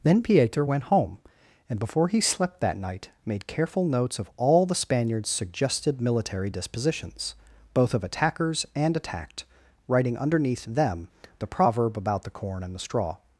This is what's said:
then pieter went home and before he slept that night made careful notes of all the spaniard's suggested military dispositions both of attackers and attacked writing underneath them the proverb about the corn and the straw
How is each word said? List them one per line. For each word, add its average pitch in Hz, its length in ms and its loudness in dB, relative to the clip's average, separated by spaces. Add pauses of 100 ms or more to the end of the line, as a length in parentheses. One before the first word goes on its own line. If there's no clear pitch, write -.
then 190 200 6
pieter 147 420 4
went 143 200 -2
home 104 360 2 (500)
and 113 100 -4
before 160 280 0
he 214 140 2
slept - 400 -2
that 95 160 0
night 95 320 -8 (160)
made 104 220 -2
careful 165 360 -2
notes 127 360 0
of 101 180 -8
all 160 280 6
the 180 100 -2
spaniard's 113 540 0
suggested 127 720 -2
military 110 500 0
dispositions 107 840 -6 (400)
both 127 200 4
of 117 100 0
attackers 156 600 -2 (100)
and 156 200 0
attacked - 500 -8 (420)
writing 127 300 2
underneath 143 480 0
them 110 420 -2 (300)
the 110 80 -6
proverb 117 520 2
about 101 260 -2
the 92 60 -8
corn 95 320 -8
and 92 120 -8
the 92 60 -10
straw 90 380 -4 (220)